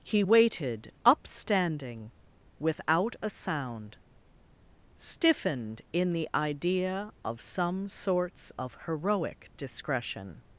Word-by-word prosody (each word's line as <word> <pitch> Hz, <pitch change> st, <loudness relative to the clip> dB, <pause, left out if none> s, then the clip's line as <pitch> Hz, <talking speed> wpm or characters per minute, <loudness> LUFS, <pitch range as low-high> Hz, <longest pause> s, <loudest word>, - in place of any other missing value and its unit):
He 210 Hz, -2 st, +2 dB
waited 195 Hz, -, +4 dB
upstanding, 155 Hz, -, +2 dB, 0.5 s
without 160 Hz, +6 st, +1 dB
a 215 Hz, -, -2 dB
sound, 120 Hz, -, -4 dB, 1.0 s
stiffened 125 Hz, -, +1 dB
in 180 Hz, 0 st, +2 dB
the 165 Hz, -2 st, -1 dB
idea 185 Hz, +7 st, 0 dB
of 115 Hz, +1 st, -5 dB
some 185 Hz, +5 st, -2 dB
sorts 180 Hz, -2 st, -2 dB
of 130 Hz, -1 st, -7 dB
heroic 170 Hz, +3 st, -2 dB
discretion. 120 Hz, -, -4 dB
165 Hz, 90 wpm, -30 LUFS, 130-190 Hz, 1.0 s, waited